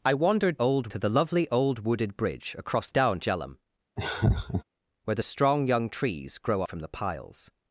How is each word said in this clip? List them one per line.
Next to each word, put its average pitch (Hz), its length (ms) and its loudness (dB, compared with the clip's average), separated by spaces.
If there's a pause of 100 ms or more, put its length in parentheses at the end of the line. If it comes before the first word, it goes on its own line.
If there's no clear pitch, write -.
I 135 120 6
wandered 185 460 2
old 123 340 2
to 101 100 -6
the 104 100 2
lovely 160 420 2
old 123 340 2
wooded 110 320 0
bridge 76 400 -4
across - 360 -2
down 120 260 4
Jhelum, 78 380 -2 (1500)
where 107 100 -2
the 110 80 0
strong 139 460 2
young 117 220 2
trees 80 500 -4
grow 98 300 0
from - 100 -10
the 78 100 -8
piles. 71 640 -8 (180)